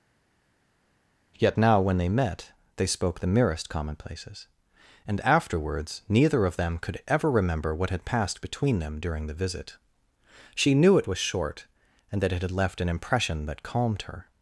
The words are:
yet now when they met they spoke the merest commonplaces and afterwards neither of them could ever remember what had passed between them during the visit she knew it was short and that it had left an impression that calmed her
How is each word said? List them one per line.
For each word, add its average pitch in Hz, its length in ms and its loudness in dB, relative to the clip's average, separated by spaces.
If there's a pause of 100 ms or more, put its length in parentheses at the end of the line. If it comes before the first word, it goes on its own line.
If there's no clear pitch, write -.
(1400)
yet 107 220 2
now 110 240 6
when 95 160 2
they 87 120 2
met 104 420 -2 (260)
they 95 100 0
spoke - 320 -2
the - 80 -4
merest 92 420 2
commonplaces - 760 -10 (600)
and 101 140 -2
afterwards 76 880 0
neither 120 380 4
of 85 100 -2
them 85 220 -2
could - 280 -8
ever 156 240 0
remember 80 440 2
what 87 160 -2
had 90 140 -6
passed 113 360 -2
between 127 380 -2
them 78 200 -6
during 78 280 -4
the 76 80 -8
visit 87 400 -6 (800)
she - 180 2
knew 170 240 8
it - 100 2
was 92 120 -4
short - 480 -4 (440)
and 101 120 0
that 92 100 2
it 87 80 -2
had 92 100 -4
left 92 300 -2
an 87 80 0
impression 85 560 -2
that 73 180 -10
calmed 117 400 -2
her - 240 -14 (140)